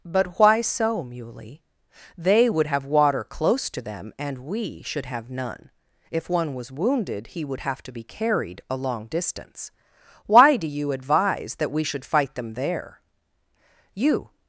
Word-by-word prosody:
"But 180 +1 -1
why 215 +1 +8
so, 225 -3 0
Muley? 120 +2 -14 0.6
They 205 +8 +5
would 160 -9 +1
have 140 -2 -2
water 145 -1 +3
close 225 +12 0
to - - -7
them 105 0 -10
and 140 -3 -7
we 205 +2 -6
should 145 -3 -5
have 120 -1 -8
none. 130 -2 -8 0.4
If 165 +1 -4
one 165 -5 0
was 125 +1 -9
wounded 185 - -2
he 165 - -7
would 135 -2 -6
have 135 -2 -4
to 130 - -12
be 115 -2 -10
carried 210 - -3
a 130 - -2
long 125 -4 -5
distance. 170 +6 -5 0.5
Why 255 +7 +10
do 165 -9 -4
you 145 -1 -3
advise 145 +9 0
that 155 -2 -2
we 155 +1 -1
should 140 -3 -4
fight 145 -4 +1
them 115 -3 -7
there?" 140 +9 -5 0.9
"You 275 +10 0
145 Hz, 165 wpm, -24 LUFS, 130-190 Hz, 0.9 s, Why